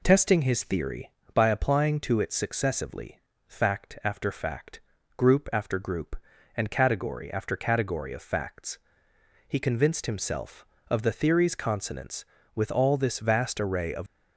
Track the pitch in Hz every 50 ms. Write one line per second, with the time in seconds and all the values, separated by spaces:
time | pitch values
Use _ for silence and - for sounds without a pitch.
0 | - - 185 196 - - 196 170 135 131 123 - - - 98 87 69 67 60 60
1 | - - _ _ _ - _ 113 113 113 107 - - - 139 143 151 151 151 147
2 | - - 120 110 101 - - - 107 - - - - 135 123 - - 64 - -
3 | 58 - - _ _ _ _ _ _ _ - - 113 101 98 - - _ - -
4 | - 104 101 - - 101 - - - 82 71 - - - - - _ _ _ _
5 | _ _ _ - 120 127 135 143 - - - 107 104 - - 92 98 - 90 82
6 | 76 _ - - _ _ _ _ _ _ _ - 113 107 - - 131 127 - 92
7 | - 76 67 60 - 76 - 95 - - 98 - - - 117 117 107 92 87 78
8 | 69 67 62 69 - - - 82 67 - _ - - - - - _ _ _ _
9 | _ _ _ _ _ _ _ _ _ _ - 135 - 135 120 113 139 156 160 -
10 | - - 107 92 - - 80 67 55 - - - - _ _ _ _ _ 120 110
11 | 107 113 101 - - 151 165 175 175 170 - - - 117 107 101 - - 80 65
12 | 65 - - - - _ _ _ _ _ _ 110 107 - - 123 131 135 143 135
13 | 135 123 - - 117 113 110 117 127 - - - 104 98 95 90 85 82 - -
14 | - - _ _ _ _ _